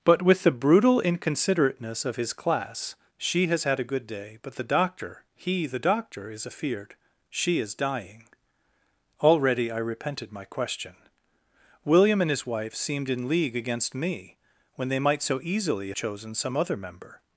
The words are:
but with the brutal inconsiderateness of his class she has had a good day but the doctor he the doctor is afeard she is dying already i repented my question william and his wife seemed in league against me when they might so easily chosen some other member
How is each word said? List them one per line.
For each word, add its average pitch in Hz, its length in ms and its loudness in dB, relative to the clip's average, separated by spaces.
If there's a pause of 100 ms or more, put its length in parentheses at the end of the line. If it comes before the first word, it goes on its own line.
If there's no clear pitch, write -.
but 170 180 6
with 180 220 6
the 165 80 6
brutal 175 480 6
inconsiderateness 151 1040 0
of 123 100 -2
his 120 180 -4
class - 640 -4 (220)
she 175 300 0
has 165 160 0
had 135 160 0
a 127 60 -2
good 123 200 -4
day 110 360 -10
but - 160 -12
the 127 60 -6
doctor 135 600 -2 (120)
he 180 320 -2
the 123 120 -6
doctor 175 500 -2
is 110 160 -10
afeard 113 500 -8 (340)
she 175 300 0
is 104 160 -4
dying 113 520 -6 (960)
already 131 500 4
i 113 60 -4
repented 113 560 -6
my 101 100 -10
question - 520 -8 (880)
william 196 360 6
and 165 80 2
his 139 160 -2
wife 110 300 -4
seemed 143 340 -4
in 123 200 -2
league 151 260 0
against 120 400 -4
me 131 400 -6 (400)
when 131 140 -4
they 131 100 0
might 143 240 2
so 131 180 -2
easily 156 520 -2
chosen 110 420 -6
some 127 220 -4
other 156 220 -2
member 92 440 -14 (160)